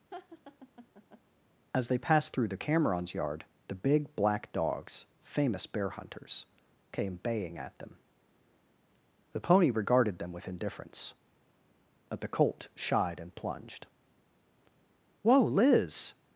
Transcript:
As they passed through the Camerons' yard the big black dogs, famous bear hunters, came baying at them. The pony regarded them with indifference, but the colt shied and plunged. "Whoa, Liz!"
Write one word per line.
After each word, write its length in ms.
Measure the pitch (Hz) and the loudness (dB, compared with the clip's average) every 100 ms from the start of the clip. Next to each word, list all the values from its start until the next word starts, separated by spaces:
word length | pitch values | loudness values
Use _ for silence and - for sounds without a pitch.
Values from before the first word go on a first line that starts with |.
| _ 359 _ 330 285 _ 262 - 240 202 _ - _ _ _ _ _ | _ -18 _ -20 -20 _ -20 -20 -20 -20 _ -20 _ _ _ _ _
As 140 | 131 120 | -2 0
they 100 | 127 | -2
passed 360 | - 156 - | 4 4 4
through 140 | - 110 | -2 -2
the 100 | 95 | -2
Camerons' 560 | - 160 139 90 90 | 0 2 2 0 -2
yard 320 | 95 76 78 - _ - | -4 -4 -4 -10 _ -10
the 60 | |
big 400 | 95 139 151 143 | -2 2 2 0
black 380 | - 104 104 - | 0 0 0 -4
dogs, 540 | 95 80 - 76 - - _ | -2 -2 -2 -8 -16 -16 _
famous 440 | - - 139 92 - | -6 0 0 0 -4
bear 240 | 107 98 | -4 -4
hunters, 540 | - 92 - - - - _ _ _ _ | -6 -14 -16 -8 -8 -8 _ _ _ _
came 240 | - 101 90 | -4 -4 -4
baying 400 | 120 113 87 85 | -4 -2 -4 -8
at 220 | 65 _ | -10 _
them. 200 | - - _ _ _ _ _ _ _ _ _ _ _ _ _ | -18 -18 _ _ _ _ _ _ _ _ _ _ _ _ _
The 80 | 110 | -8
pony 300 | - 185 160 | 4 6 6
regarded 480 | 110 101 127 110 90 | 2 4 4 4 0
them 140 | 90 | -8
with 160 | 87 - | -8 -8
indifference, 680 | 90 104 - - - - - _ _ _ _ _ _ _ _ _ | -6 -6 -8 -14 -12 -14 -16 _ _ _ _ _ _ _ _ _
but 100 | 107 | -8
the 80 | 107 | -6
colt 400 | - 143 - - - | 2 2 0 -16 -10
shied 440 | - 117 90 85 | -2 0 0 -4
and 140 | 87 | -12
plunged. 520 | - 101 - - - - _ _ _ _ _ _ _ _ _ _ _ _ _ | -8 -8 -8 -12 -16 -18 _ _ _ _ _ _ _ _ _ _ _ _ _
"Whoa, 200 | 214 269 | 4 6
Liz!" 680 | 147 143 269 240 85 - - - _ | 6 4 4 4 2 -2 -2 -6 _